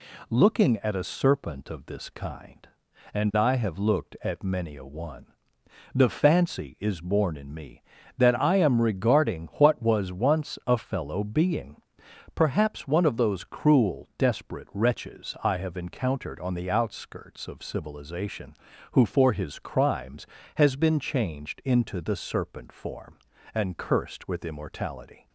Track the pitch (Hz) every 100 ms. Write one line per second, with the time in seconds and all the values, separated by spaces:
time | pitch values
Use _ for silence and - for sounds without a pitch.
0 | - - - 117 202 - 170 110 107 95
1 | 87 - 135 139 92 71 - 80 78 69
2 | - - 87 - - - - _ _ _
3 | - 104 107 104 113 131 107 82 104 92
4 | - - 101 87 95 92 82 71 67 76
5 | 85 62 71 _ _ _ _ - - 123
6 | 123 - 147 175 175 - 71 - 104 82
7 | 90 101 98 76 69 78 69 - _ -
8 | - - 123 120 143 196 156 120 113 98
9 | 107 143 139 80 82 - 147 151 113 107
10 | 95 92 127 156 - - - 123 - 92
11 | 73 90 104 120 185 127 69 73 _ _
12 | - - - - 156 135 214 - - 156
13 | 170 117 113 95 - - 151 147 104 69
14 | - - 131 - - 73 67 98 117 120
15 | - - - - 107 90 95 90 87 -
16 | 127 131 78 67 90 87 90 104 117 -
17 | - - - - - 71 - 98 76 73
18 | 73 87 101 - 69 - - - - 135
19 | 113 - 131 101 82 - - 131 143 82
20 | 64 71 - - - - 143 135 160 156
21 | - 135 98 73 73 - 135 123 117 92
22 | 85 98 - 104 85 - 62 - - 62
23 | - - _ _ - 113 98 - - 120
24 | - - - 90 82 76 76 - 90 65
25 | 65 - _